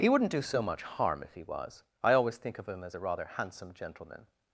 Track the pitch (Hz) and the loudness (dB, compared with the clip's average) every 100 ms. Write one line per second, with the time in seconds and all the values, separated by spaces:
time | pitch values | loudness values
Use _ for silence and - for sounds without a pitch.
0 | 202 269 226 151 - 131 104 80 - - | 6 6 4 0 0 0 0 -4 -8 0
1 | 107 73 69 90 78 73 60 - _ _ | 0 0 -6 -14 -8 -8 -8 -12 _ _
2 | 110 131 117 113 123 - 104 92 90 87 | 6 6 4 -2 -10 -8 -8 -8 -8 -6
3 | 92 87 80 - 98 - 90 90 85 82 | -4 -4 -4 -6 -6 -8 -16 -12 -12 -12
4 | 80 - 117 _ _ | -16 -16 -20 _ _